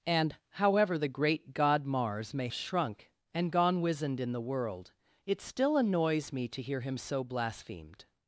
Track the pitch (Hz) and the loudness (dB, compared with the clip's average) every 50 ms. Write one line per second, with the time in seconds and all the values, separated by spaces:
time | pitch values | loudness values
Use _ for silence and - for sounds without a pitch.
0 | _ 170 170 165 156 156 - - _ _ - - 202 202 196 208 214 180 175 156 | _ 2 2 2 2 0 -2 -6 _ _ -4 2 2 4 6 4 4 2 2 0
1 | 151 139 127 131 147 151 160 151 _ 131 135 - 147 147 147 151 139 139 135 131 | 0 -2 0 2 2 2 2 0 _ -10 0 2 4 4 4 2 2 0 0 0
2 | 123 110 104 107 110 - - 139 127 120 - - - - - 180 156 117 104 - | 0 0 -2 -4 -6 -4 -4 -4 -4 -4 -4 -8 -8 -2 0 0 0 0 -4 -8
3 | - _ _ _ _ _ - 170 180 170 156 175 175 175 185 180 170 170 165 143 | -16 _ _ _ _ _ -4 -2 -2 2 2 4 4 4 2 2 2 0 0 0
4 | 151 143 135 123 127 120 120 120 113 123 135 131 123 110 95 90 90 - _ _ | -2 -2 -2 -2 -2 -2 -2 -4 -4 -4 -4 -2 -2 -4 -6 -8 -12 -18 _ _
5 | _ _ _ _ _ 196 202 - - - - - 262 285 302 285 240 208 190 170 | _ _ _ _ _ -4 -4 -4 -4 -12 -2 0 2 2 4 2 2 4 4 2
6 | 160 160 156 156 139 - 139 131 123 117 - - 120 131 139 131 120 135 131 123 | 2 2 2 0 -2 -2 -4 -4 -4 -4 -6 -8 -6 -4 -4 -4 -2 -4 -6 -6
7 | - - 147 135 131 123 127 120 117 113 110 - - - 104 82 78 78 80 - | -4 -4 -4 -4 -4 -2 -2 -2 -2 -2 -4 -8 -12 -12 -12 -12 -12 -16 -18 -20
8 | - _ _ _ _ | -20 _ _ _ _